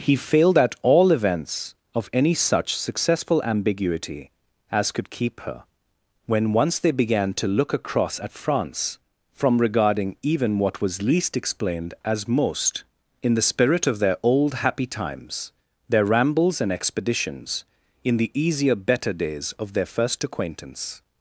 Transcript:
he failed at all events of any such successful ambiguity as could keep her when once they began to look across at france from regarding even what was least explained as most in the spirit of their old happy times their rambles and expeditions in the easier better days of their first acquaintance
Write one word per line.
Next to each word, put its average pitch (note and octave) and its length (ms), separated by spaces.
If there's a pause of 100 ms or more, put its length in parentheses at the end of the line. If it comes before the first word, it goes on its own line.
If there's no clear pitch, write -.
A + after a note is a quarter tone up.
he C#3+ 140
failed D#3+ 420
at B2+ 240
all E3+ 300
events G2 640 (180)
of A2+ 180
any C#3+ 220
such - 420
successful - 680
ambiguity F#2+ 880 (400)
as G#2 200
could - 200
keep - 300
her A#1+ 240 (600)
when A2 280
once C3+ 260
they F3 100
began A2 460
to - 120
look A2 240
across - 500
at G#2 100
france - 680 (340)
from B2 240
regarding G#2 640
even B2+ 380
what G2 240
was F#2+ 180
least C#3+ 340
explained F2 600 (100)
as G#2+ 240
most A#2 560 (380)
in A#2+ 100
the A2+ 160
spirit D3 380
of A2 120
their F#2+ 240
old C#3 320
happy B2+ 300
times C#2+ 680 (380)
their G#2+ 160
rambles D3 560
and G2+ 100
expeditions F2+ 920 (400)
in A#2+ 140
the A2+ 160
easier C#3+ 400
better G2+ 400
days D#2 380
of G2+ 200
their G2 140
first - 360
acquaintance - 800 (200)